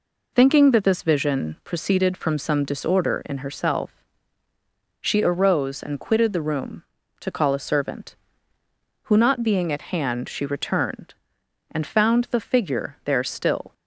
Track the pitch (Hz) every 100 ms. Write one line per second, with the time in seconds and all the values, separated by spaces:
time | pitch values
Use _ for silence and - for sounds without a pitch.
0 | _ _ _ - 262 294 285 233 196 185
1 | - 147 143 139 156 156 - 165 - 190
2 | 185 185 165 151 - 147 139 143 139 190
3 | 135 110 - 135 139 - 170 120 95 _
4 | _ _ _ _ _ _ _ _ _ _
5 | - 208 180 175 196 165 135 139 - 147
6 | - 220 226 185 151 147 - 165 _ _
7 | _ _ - - 147 139 - 151 139 -
8 | - _ _ _ _ _ _ _ _ _
9 | - 214 240 269 226 196 170 147 - 175
10 | 135 123 143 - 139 139 - 185 117 -
11 | - _ _ _ _ _ _ 160 151 214
12 | 214 240 240 233 - 247 170 120 82 -
13 | - 131 127 - 165 123 - _